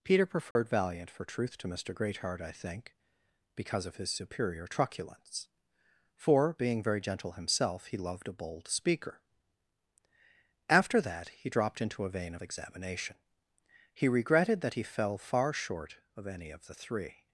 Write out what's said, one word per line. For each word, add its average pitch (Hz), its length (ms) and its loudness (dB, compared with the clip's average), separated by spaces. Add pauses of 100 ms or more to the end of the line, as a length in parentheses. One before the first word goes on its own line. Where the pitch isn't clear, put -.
Peter 190 220 6
preferred 120 420 0
Valiant 90 440 0
for - 140 -10
Truth - 340 -2
to - 80 -8
Mister 90 260 -6
Greatheart, 95 480 -2
I 82 100 -8
think, 90 440 -10 (600)
because 98 300 -2
of 90 120 -10
his 92 120 -6
superior 87 560 -4
truculence, - 800 -4 (680)
for, 151 380 6
being 120 280 0
very 104 180 2
gentle 95 340 -4
himself, 90 540 0
he 113 100 -6
loved 90 300 -6
a 98 60 -8
bold 82 340 -10
speaker. - 540 -2 (1500)
After 190 320 6
that 85 280 -8
he - 200 -8
dropped 110 320 2
into 110 220 -2
a 95 60 -2
vein 90 240 -6
of 85 100 -10
examination. - 720 -8 (800)
He 135 140 2
regretted 156 540 6
that 127 120 -2
he 113 100 -2
fell 104 340 -2
far 135 360 0
short - 440 -6 (180)
of 101 120 -10
any 87 220 -8
of 78 180 -16
the 87 60 -16
three. - 600 -8